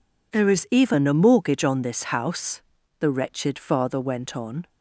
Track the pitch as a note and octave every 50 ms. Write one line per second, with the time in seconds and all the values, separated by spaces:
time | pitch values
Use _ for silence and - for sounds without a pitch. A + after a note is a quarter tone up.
0 | _ _ _ _ _ _ - A3 G#3 G3 G3 F#3+ - - A#3+ B3 C4+ - - C#3+
1 | C#3 C#3+ C#3+ D#3 F3+ A#3 B3+ A3+ - - C#3+ - - C#3 C3+ C3 B2 B2 A#2 -
2 | - - - A#2+ A#2 D#3+ E3+ - - - - - _ _ _ _ _ _ _ _
3 | - D3+ C3+ C3 - - _ - - C#3+ C3 - - - D#3+ C3 B2+ B2+ - C3+
4 | B2+ C3+ B2+ A#2+ B2+ - - C3+ A2+ A2 A#2 D#3 F3 _ _ _